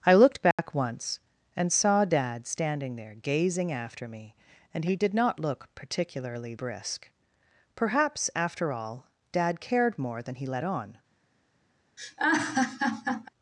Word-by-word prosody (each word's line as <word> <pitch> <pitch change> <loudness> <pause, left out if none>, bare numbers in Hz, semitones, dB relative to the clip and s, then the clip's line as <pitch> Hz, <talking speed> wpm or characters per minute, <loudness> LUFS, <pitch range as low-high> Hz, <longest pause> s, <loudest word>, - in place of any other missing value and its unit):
I 185 +1 +9
looked 260 +7 +9
back 170 -1 +3
once, 125 -5 -2 0.4
and 175 0 0
saw 205 +2 +6
dad 125 - 0
standing 150 -6 -3
there 110 -2 -13
gazing 175 +5 +1
after 120 -2 -7
me 110 -1 -15 0.4
and 165 -1 -4
he 190 +2 +2
did 205 +1 +1
not 235 +2 +3
look 145 -5 -4
particularly 130 -7 -6
brisk. 115 -1 -7 0.7
Perhaps, 285 +6 +2
after 170 -2 -1
all, 115 +1 -8 0.2
dad 170 -1 0
cared 240 -3 +2
more 120 -4 -5
than 125 +1 -9
he 135 +1 -8
let 130 +4 -3
on. 190 +2 -4
155 Hz, 130 wpm, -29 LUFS, 120-185 Hz, 0.7 s, I